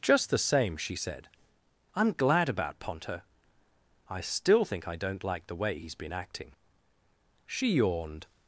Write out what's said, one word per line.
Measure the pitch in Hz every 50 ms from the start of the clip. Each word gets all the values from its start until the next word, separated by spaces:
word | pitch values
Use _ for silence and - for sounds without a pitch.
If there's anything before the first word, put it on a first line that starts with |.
"Just | - - 277 269 - -
the | 147 117
same," | - - 147 139 120 95 82
she | 78 - - -
said, | - - 92 76 64 60 - - _ _ _ _ _ _ _ _ _ _ _ _
"I'm | 190 220 226 175
glad | - 139 131 156 175 170 143
about | 107 92 82 73 - _
Ponto. | - - 82 82 - - 90 95 - _ _ _ _ _ _ _ _ _ _ _ _ _ _ _ _ -
I | 95 92
still | - - - - _ - 202 233
think | 208 - - 87 -
I | 85 82
don't | 82 95 95 98 92 -
like | 98 90 85 - -
the | 90
way | 85 104 107 87 73
he's | 85 80 -
been | - 80 78
acting." | 85 90 90 _ - - - - - _ _ _ _ _ _ _ _ _ _ _ _ _ _ _ _ _ _
She | - - - 262 240
yawned. | 196 143 110 95 87 82 82 78 78 78 - _ _ _ _